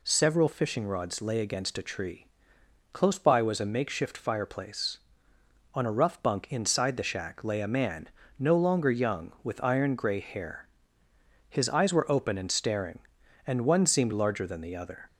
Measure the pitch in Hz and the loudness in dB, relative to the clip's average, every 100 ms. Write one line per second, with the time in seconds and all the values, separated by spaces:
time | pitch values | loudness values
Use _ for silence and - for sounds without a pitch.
0 | - - 156 165 156 - 156 127 101 95 | 0 4 4 4 2 2 -2 -2 -2 -4
1 | 87 - 107 113 107 95 95 - - - | -4 -6 -2 -2 -2 -4 -4 -6 -8 -6
2 | 92 85 _ _ _ _ _ _ _ - | -6 -8 _ _ _ _ _ _ _ 0
3 | 185 190 151 123 110 107 101 117 143 - | 0 4 6 6 4 0 -2 -2 -4 -4
4 | 135 - - 110 98 - 95 - - - | -4 -4 -4 -4 -4 -8 -10 -6 -6 -8
5 | _ _ _ _ _ _ _ 139 120 107 | _ _ _ _ _ _ _ -2 0 2
6 | 151 - 123 101 - 127 104 - 127 123 | 2 2 0 0 -4 -4 0 0 0 -2
7 | - 95 82 - 110 107 104 131 117 80 | -4 -4 -8 -8 -4 -2 0 0 -2 -4
8 | - - - - 135 170 180 180 143 120 | -14 -20 -20 -4 2 4 4 4 2 2
9 | 120 90 85 - 123 - 127 131 143 123 | 0 0 -6 -8 -8 -2 0 2 2 2
10 | 110 101 - 107 82 - - _ _ _ | 0 -2 -4 -8 -8 -12 -16 _ _ _
11 | _ _ _ _ _ - 127 147 190 175 | _ _ _ _ _ -2 0 2 4 2
12 | - 139 - 98 92 - 120 104 90 - | 2 0 0 -4 -2 -2 0 -2 -4 -10
13 | - _ _ - - 127 120 180 185 - | -20 _ _ -14 -4 0 2 4 4 4
14 | 117 104 104 101 92 85 82 90 90 85 | 2 2 0 0 -6 -6 -8 -10 -10 -12
15 | - | -18